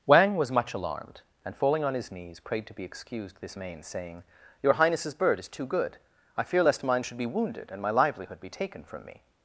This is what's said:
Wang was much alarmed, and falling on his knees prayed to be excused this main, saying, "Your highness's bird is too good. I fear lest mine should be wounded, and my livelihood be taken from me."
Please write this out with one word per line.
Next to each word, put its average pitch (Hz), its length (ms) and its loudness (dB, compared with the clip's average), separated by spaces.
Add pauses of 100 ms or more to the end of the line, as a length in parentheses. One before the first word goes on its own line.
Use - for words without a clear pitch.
Wang 185 280 8
was 139 160 0
much 123 220 0
alarmed, 85 480 -8 (240)
and 98 100 -8
falling 151 280 0
on 135 100 -2
his 123 180 -6
knees 87 280 -14
prayed 110 260 -6
to - 80 -20
be 101 100 -10
excused 101 560 -10
this - 160 -12
main, 90 300 -10
saying, 87 400 -10 (400)
"Your 135 120 6
highness's 160 380 2
bird 123 280 2
is - 80 -14
too 135 180 -8
good. 135 300 -4 (400)
I 117 80 -2
fear 180 180 2
lest 147 220 4
mine 127 180 2
should 123 160 -8
be 120 160 -4
wounded, 185 400 -4
and 98 100 -8
my 104 100 0
livelihood 127 500 0
be 92 80 -12
taken 185 340 -8
from 57 220 -14
me." - 160 -18 (220)